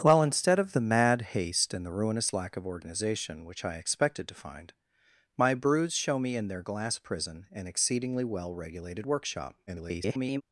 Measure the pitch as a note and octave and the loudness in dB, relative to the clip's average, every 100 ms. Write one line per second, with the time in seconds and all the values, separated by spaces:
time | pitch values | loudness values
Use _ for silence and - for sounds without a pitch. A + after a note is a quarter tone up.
0 | D#3 D#3+ D3+ - - F#3 F#3+ C3 A2+ A2+ | 10 8 6 4 4 4 2 0 4 6
1 | A#2+ A#2+ G#2 G#2+ F2 - - F#2+ F2 F#2 | 6 4 0 -2 0 0 0 -2 -4 -2
2 | A2 A2 - G2+ F#2 - F#2 F2 D#2+ F2+ | 0 0 -2 -2 -4 -8 -8 -8 -8 -4
3 | G#2+ A2 - D#2 E2 - F#2+ E2 - - | -2 -2 -4 -8 -10 -6 -6 -4 -4 2
4 | D3 - - - D2+ C#2+ E2+ _ _ _ | 2 0 -10 -10 -14 -14 -18 _ _ _
5 | _ _ _ - B2+ C3 C#3 D3+ E3 - | _ _ _ 2 2 4 2 2 2 -2
6 | - C3+ B2+ A#2+ G2+ F#2 F2+ G#2 A2+ - | 0 0 0 -2 -4 -6 -6 -4 -2 -4
7 | - F2+ F2 D#2+ F#2+ G#2 F#2 - - B2 | -4 -6 -6 -8 -12 -10 -6 0 2 2
8 | B2+ B2+ B2 G2 F2 F2 D#2+ E2+ F2 F2+ | 0 -2 -2 -4 -4 -8 -8 -10 -8 -8
9 | C3 D3 - - C2+ - - F2 E2 E2+ | -4 -4 -4 -6 -8 -12 -12 -10 -6 -4
10 | F#2+ C3 C3 C#3 _ | -2 -2 -4 -4 _